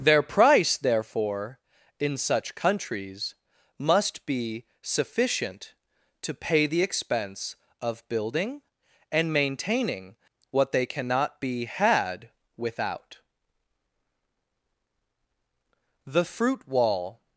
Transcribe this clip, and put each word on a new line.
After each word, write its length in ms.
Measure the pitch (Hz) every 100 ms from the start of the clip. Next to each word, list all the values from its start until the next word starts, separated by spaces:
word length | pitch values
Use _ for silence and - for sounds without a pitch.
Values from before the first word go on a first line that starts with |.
Their 220 | 135 151
price, 540 | 147 - 254 277 160 -
therefore, 800 | 135 113 113 110 107 101 107 131 _ _ _ _
in 180 | 143 139
such 380 | - - -
countries, 800 | - 175 202 - 107 95 98 - - _ _ _ _
must 480 | 147 185 202 -
be 400 | - 131 113 110 _ _
sufficient 960 | - - 135 - 247 - 107 95 - _ _ _ _ _
to 100 | -
pay 320 | 139 - 160
the 160 | 151 165
expense 800 | 190 - - 120 101 98 - - _ _
of 260 | 117 113 _
building 540 | 113 107 139 214 285 _ _ _ _ _
and 220 | 156 165
maintaining 800 | 151 139 135 - 240 214 98 92 107 _ _ _
what 180 | 135 135
they 160 | 131 127
cannot 540 | - 123 127 143 _
be 240 | 135 123
had 680 | 117 - 208 170 92 92 117 _ _ -
without. 600 | 117 - 107 87 _ - _ _ _ _ _ _ _ _ _ _ _ _ _ _ _ _ _ _ _ _ _ _ _ _ _ _ _ _ -
The 180 | 147
fruit 440 | 170 - 233 269 -
wall 520 | 131 117 95 90 110 _